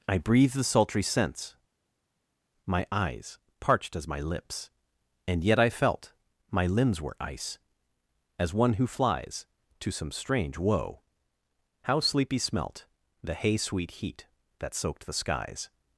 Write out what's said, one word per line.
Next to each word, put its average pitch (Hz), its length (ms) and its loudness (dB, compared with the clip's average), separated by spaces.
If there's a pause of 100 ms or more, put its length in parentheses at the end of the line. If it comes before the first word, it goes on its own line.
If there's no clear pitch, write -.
I 98 100 2
breathed 123 380 6
the 135 80 0
sultry 107 400 4
scents, - 520 -2 (1080)
my 90 260 0
eyes 80 460 -4 (240)
Parched - 360 0
as 76 100 -6
my 71 140 -4
lips. - 480 -6 (580)
And 87 160 0
yet 107 160 6
I 117 100 6
felt - 440 -2 (360)
My 90 160 2
limbs 98 360 2
were 69 180 -8
ice. - 400 -10 (760)
As 87 160 0
one 117 200 4
who 120 140 2
flies - 580 -2 (360)
To - 100 -2
some 76 200 -6
strange 85 460 -4
woe. 85 440 0 (840)
How 127 160 2
sleepy 135 400 2
smelt - 460 -4 (380)
The 82 120 -4
hay 107 220 2
sweet 92 340 -2
heat - 360 -10 (320)
that - 160 -8
soaked - 300 -4
the - 80 -8
skies! - 560 -4 (280)